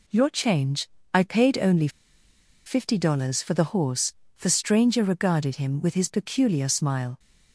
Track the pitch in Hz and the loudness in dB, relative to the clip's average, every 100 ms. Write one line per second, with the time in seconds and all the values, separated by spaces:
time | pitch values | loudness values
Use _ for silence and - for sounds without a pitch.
0 | _ 208 285 - 247 160 135 139 - - | _ 0 0 0 0 0 0 -4 -8 -16
1 | - 185 185 220 262 - 190 175 151 - | 0 0 2 2 2 2 2 2 0 -4
2 | _ _ _ _ _ _ - 262 - 214 | _ _ _ _ _ _ -6 -4 -2 0
3 | 160 143 131 131 - 175 160 202 139 131 | 0 0 -2 -4 -2 0 0 0 -2 -2
4 | - - - _ 190 - - 214 240 233 | -6 -8 -20 _ -4 -2 0 2 2 2
5 | 196 190 190 165 139 131 135 139 170 180 | 0 0 0 0 -2 -4 -4 -2 -2 -2
6 | 185 214 - - 254 156 135 - 147 131 | -2 -4 -4 0 0 0 -2 -2 -2 -2
7 | 123 131 _ _ _ | -6 -10 _ _ _